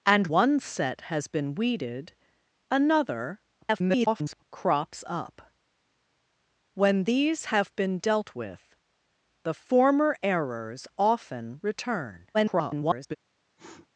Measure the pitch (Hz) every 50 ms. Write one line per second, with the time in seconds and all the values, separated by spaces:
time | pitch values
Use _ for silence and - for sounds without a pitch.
0 | _ 196 202 208 196 160 151 175 220 269 294 277 - - - - 156 131 - -
1 | - - 165 151 143 - - 156 143 143 143 175 226 247 240 185 139 120 120 131
2 | 156 - _ _ _ _ _ _ _ _ _ _ _ _ 254 269 277 302 320 311
3 | 277 - 127 113 117 139 190 _ _ _ _ _ _ - 220 - 180 185 185 254
4 | 226 214 220 - 151 143 - _ _ _ - - - 185 151 143 147 _ - -
5 | - - 175 165 127 - _ - - _ _ _ _ _ _ _ _ _ _ _
6 | _ _ _ _ _ _ _ _ _ _ _ _ _ _ _ 190 196 196 196 196
7 | 185 226 240 262 285 302 320 - - - - 208 202 - _ - 196 190 190 175
8 | - 220 214 214 202 - - 123 117 101 90 - _ _ _ _ _ _ _ _
9 | _ _ _ _ _ _ _ _ _ 165 160 - _ _ 254 247 254 269 285 285
10 | 302 302 - - - 196 190 170 151 127 120 117 113 110 117 135 - - _ -
11 | 196 214 233 233 - - 131 120 117 113 123 147 - 208 214 - - 247 233 180
12 | 139 110 92 85 92 _ - 214 214 214 - 175 156 139 151 147 147 156 175 127
13 | - _ 156 _ _ _ _ _ _ _ _ _ - - - - - _ _